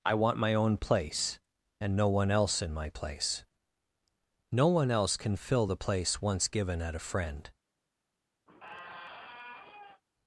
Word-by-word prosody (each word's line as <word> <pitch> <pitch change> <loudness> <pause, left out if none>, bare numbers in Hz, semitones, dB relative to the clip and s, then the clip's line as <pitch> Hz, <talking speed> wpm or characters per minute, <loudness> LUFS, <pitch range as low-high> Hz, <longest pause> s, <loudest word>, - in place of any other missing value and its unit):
I - - +2
want 110 +2 +2
my 110 -1 +2
own 110 -1 +3
place - - 0 0.4
and 100 -2 -2
no 105 0 +3
one 100 0 +2
else 105 -3 +3
in 80 - -5
my 75 -1 -6
place." 75 -1 -4 1.1
"No 130 +7 +5
one 165 -7 +3
else 100 -5 +2
can 105 -4 -3
fill 115 +2 0
the 95 -1 -2
place 95 -1 -1
once 100 -3 +1
given 90 -6 -3
at 80 0 -6
a - - -7
friend. 80 -7 -6
100 Hz, 140 wpm, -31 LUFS, 90-110 Hz, 1.1 s, No